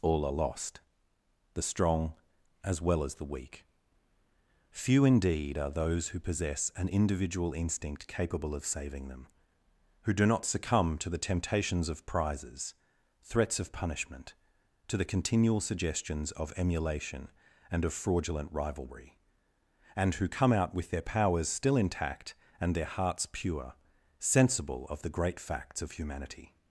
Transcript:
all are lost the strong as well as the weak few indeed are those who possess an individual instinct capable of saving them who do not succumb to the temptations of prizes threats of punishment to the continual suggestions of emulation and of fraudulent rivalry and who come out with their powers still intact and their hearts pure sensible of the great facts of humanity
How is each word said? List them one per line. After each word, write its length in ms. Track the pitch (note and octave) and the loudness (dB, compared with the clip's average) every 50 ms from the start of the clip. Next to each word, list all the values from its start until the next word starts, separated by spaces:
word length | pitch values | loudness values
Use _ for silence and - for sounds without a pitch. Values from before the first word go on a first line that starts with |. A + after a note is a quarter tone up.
| - | 4
all 220 | E2 D#2+ D#2 D2 | 4 4 4 2
are 80 | C#2 C#2 | 0 0
lost 480 | D#2 D#2+ C2 - - - - _ - _ _ _ _ _ _ _ _ _ _ _ _ _ _ _ | 0 0 0 0 -6 -10 -10 _ -16 _ _ _ _ _ _ _ _ _ _ _ _ _ _ _
the 80 | F2 | -6
strong 540 | - - - - F#2 E2 E2 D#2+ D#2+ D#2+ D#2 - _ _ _ _ _ _ _ _ - | -4 -4 0 2 2 4 4 2 0 -2 -4 -10 _ _ _ _ _ _ _ _ -4
as 180 | G2 F2+ D#2+ | -2 -2 0
well 220 | E2 F2 F2 D#2 D2 | 2 2 2 2 0
as 120 | C2 - | -2 -4
the 140 | - D#2 C#2+ | -8 -8 -8
weak 360 | C#2+ C2 B1+ B1+ - - _ _ _ _ _ _ _ _ _ _ _ _ _ _ _ _ _ _ _ _ _ _ | -8 -10 -10 -14 -18 -20 _ _ _ _ _ _ _ _ _ _ _ _ _ _ _ _ _ _ _ _ _ _
few 340 | _ - - B2+ C3 C#3 C#3 | _ -6 2 4 6 8 8
indeed 540 | C3+ B2+ A2+ F#2 F#2 E2 D#2 D2 C#2+ C#2+ D#2+ | 8 8 8 6 4 2 2 -2 -4 -2 -2
are 100 | C#2+ C#2+ | -2 -2
those 380 | C#2+ D#2+ D#2+ E2 E2+ E2+ E2 | 0 0 0 2 2 0 -2
who 120 | - - F2 | -4 -8 -6
possess 520 | - F#2+ E2+ D#2 F2 D2 D2 - - - _ | -4 -4 -4 -2 -2 -4 -2 -4 -4 -6 _
an 140 | - F2+ F#2 | -4 -4 0
individual 640 | F#2 G2+ G#2+ G2+ G2+ F2+ F#2+ F2 F2+ F#2 F2 E2+ C#2 | 4 4 4 4 4 0 0 -2 0 -2 -2 -2 -2
instinct 540 | D#2+ E2+ E2 - - - D2+ D2 - - | -2 -2 -2 -2 -4 -6 -8 -8 -8 -12
capable 480 | - - - F2+ D#2+ - D2+ D2 D2+ D2 | -10 -4 -4 -2 -2 -2 -4 -4 -4 -4
of 100 | C#2+ - | -4 -4
saving 440 | - - D2+ C#2+ D2 C#2 C#2 C2+ C2 | -6 -6 -6 -6 -8 -8 -8 -10 -10
them 180 | C2 C2 C2 - _ _ _ _ _ _ _ _ _ _ _ _ _ _ _ | -12 -14 -16 -20 _ _ _ _ _ _ _ _ _ _ _ _ _ _ _
who 100 | A2+ G2 | 0 4
do 120 | G2 G#2 | 6 6
not 180 | G#2+ A2+ - - | 6 6 4 0
succumb 540 | - - - - - B2 A2 F2+ E2 D#2 | -2 -4 -4 0 4 4 4 4 4 0
to 120 | D2+ - E2 | -2 -4 -4
the 100 | E2+ E2 | -4 -4
temptations 680 | - - F#2+ F2 - - G#2+ G#2 G2+ - F2+ F2 E2+ | 0 0 0 0 2 2 0 0 2 2 0 0 0
of 200 | E2 D#2 - _ | -2 -4 -6 _
prizes 680 | - - F2 D#2 D2+ D2 C#2 C2+ B1 B1 - - - - _ _ _ _ _ _ _ _ _ | -2 0 0 2 2 -2 -4 -8 -14 -12 -12 -12 -12 -12 _ _ _ _ _ _ _ _ _
threats 380 | _ - - A#2 A2 - - - | _ 0 2 2 4 4 0 -4
of 120 | F#2 - | -4 -6
punishment 600 | - - F#2+ E2+ D2+ - - - C2+ C2+ - - - _ _ _ _ _ _ _ _ _ _ | -6 -4 -4 -4 -4 -4 -6 -8 -10 -16 -16 -18 -20 _ _ _ _ _ _ _ _ _ _
to 100 | - - | -4 -2
the 80 | F#2+ F#2+ | -2 -2
continual 560 | - - F#2+ F2+ - A2+ A2+ A2+ A2+ A2 G#2 | 0 0 -2 0 2 4 4 4 4 4 2
suggestions 680 | - - - F2 F2+ E2 D2+ - - - D#2+ D2+ D2+ D2 | 0 -2 -4 -2 -2 -2 -2 -4 -6 -4 -4 -4 -4 -4
of 200 | - - D#2+ D2+ - | -4 -6 -8 -6 -2
emulation 720 | - F2 F2+ E2+ D#2+ D#2+ D#2+ D#2 D2 - - - C2+ C#2 - _ _ _ _ _ _ _ - | 0 2 2 2 2 0 -2 -2 -4 -6 -8 -10 -12 -12 -14 _ _ _ _ _ _ _ -4
and 160 | - F2 E2 | -2 0 0
of 80 | E2 - | 0 -2
fraudulent 580 | - - G#2 F2+ F2 D#2 - E2 D2 D2 D2+ | -2 0 2 2 2 2 0 -4 -4 -4 -4
rivalry 680 | D2+ D2+ D2 D2 C#2+ C#2+ C2 B1+ B1+ B1 B1+ C2+ _ _ _ _ _ _ _ _ _ _ _ _ _ _ _ - - | -4 -4 -4 -4 -4 -8 -10 -12 -14 -18 -20 -20 _ _ _ _ _ _ _ _ _ _ _ _ _ _ _ -10 -2
and 200 | G2+ F#2+ F#2+ F2 | 0 2 2 2
who 120 | - G2 | 2 -2
come 240 | F2 - - C3+ B2+ | -2 2 4 4 6
out 220 | A#2 G2+ F2+ D#2+ - | 6 4 2 0 -2
with 160 | F2+ E2+ - | -6 -4 -2
their 140 | - E2+ - | -4 -4 -4
powers 440 | - - A2 G#2+ G2 F2 E2 D#2+ | -2 0 2 4 4 4 2 0
still 300 | - - - - C3+ C#3 | -2 -4 -2 0 2 2
intact 560 | B2+ G2+ F2 - - D#2+ C#2+ C#2 - - - - _ _ _ _ _ | 4 2 0 0 -2 -6 -6 -6 -10 -14 -18 -18 _ _ _ _ _
and 140 | F2 F2 E2 | 0 0 0
their 120 | E2 D#2 | 0 -2
hearts 420 | - - - F#2+ F2+ - - - - | -4 -2 -2 0 0 0 -2 -6 -8
pure 440 | - - - F#2+ E2 C#2+ B1+ B1 - _ _ _ _ _ _ _ _ | -8 -6 -4 -2 -2 -2 -6 -10 -14 _ _ _ _ _ _ _ _
sensible 680 | _ - - - C3+ C3 B2 - - D2+ C#2+ C2 B1 C2+ - | _ -2 4 6 6 6 6 4 -2 -4 -6 -6 -8 -6 -8
of 140 | D2+ - - | -8 -6 -6
the 60 | E2 | -4
great 300 | D#2 F2 E2+ F2 - - | -2 0 0 0 -2 -4
facts 400 | - - - - - _ - - | -8 -6 -6 -6 -6 _ -10 -10
of 120 | - D2 | -8 -8
humanity 640 | - - D#2+ D2 C#2+ C#2 C#2 - - - B1 - _ _ _ _ | -8 -8 -8 -6 -6 -8 -10 -10 -12 -18 -18 -20 _ _ _ _